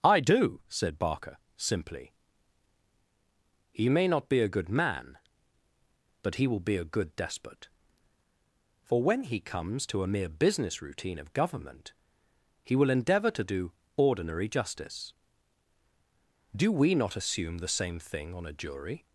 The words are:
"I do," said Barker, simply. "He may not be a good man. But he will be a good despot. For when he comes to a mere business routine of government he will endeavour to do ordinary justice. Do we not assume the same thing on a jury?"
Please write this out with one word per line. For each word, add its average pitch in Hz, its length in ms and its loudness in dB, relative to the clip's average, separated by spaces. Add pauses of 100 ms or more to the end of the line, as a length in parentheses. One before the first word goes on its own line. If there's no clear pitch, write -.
"I 190 160 8
do," 160 500 4
said 82 300 -2
Barker, - 400 -4 (160)
simply. 76 580 -6 (1600)
"He 110 180 0
may 170 180 4
not 160 220 0
be 131 120 4
a 107 80 4
good 92 200 -2
man. 95 480 -2 (1040)
But 98 120 0
he 135 120 2
will 113 120 0
be 98 180 0
a 82 160 -6
good 85 220 -2
despot. - 540 -10 (1120)
For 120 180 0
when 220 220 2
he 120 160 -4
comes 95 480 -4
to 95 180 -2
a 92 40 -2
mere 98 200 -2
business 117 540 0
routine 82 360 -8
of 73 160 -16
government 104 600 -6 (680)
he 123 140 0
will 135 140 6
endeavour 185 420 4
to - 120 -4
do 92 280 -4 (240)
ordinary 95 520 2
justice. - 680 -6 (1400)
Do 185 180 2
we 165 220 6
not 117 220 2
assume 85 420 -4
the 87 100 -6
same 87 320 -4
thing 80 340 -10
on 87 120 -8
a 76 60 -8
jury?" 73 520 -10 (100)